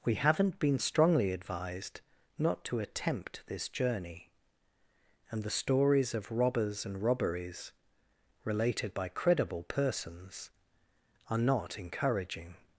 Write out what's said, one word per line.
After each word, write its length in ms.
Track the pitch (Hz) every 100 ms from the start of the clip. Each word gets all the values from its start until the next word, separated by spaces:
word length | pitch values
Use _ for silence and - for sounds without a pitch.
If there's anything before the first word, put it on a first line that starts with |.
We 120 | -
haven't 440 | 107 147 160 196 -
been 200 | 147 135
strongly 520 | - - 165 156 98
advised 680 | 92 - 90 90 90 - - _ _ _ -
not 260 | 156 180
to 140 | - 120
attempt 640 | 107 - - 120 - -
this 240 | - 98 -
journey, 600 | - 127 107 87 85 - _ _ _ _ _ _ _ _ _ _
and 140 | 110
the 60 | 104
stories 640 | - - 131 139 139 127
of 160 | 110 -
robbers 560 | 113 123 120 107 101 104
and 160 | 98
robberies, 720 | 110 127 95 87 90 85 - _ _ _ _ _ _ _
related 500 | 113 104 117 - 104
by 160 | 98 92
credible 540 | - 175 160 101 85
persons, 880 | - - 139 - - 85 92 - - _ _ _ _ _ _ _ -
are 100 | 113
not 400 | 120 127 87 -
encouraging. 760 | 87 - 139 107 92 82 85 87 _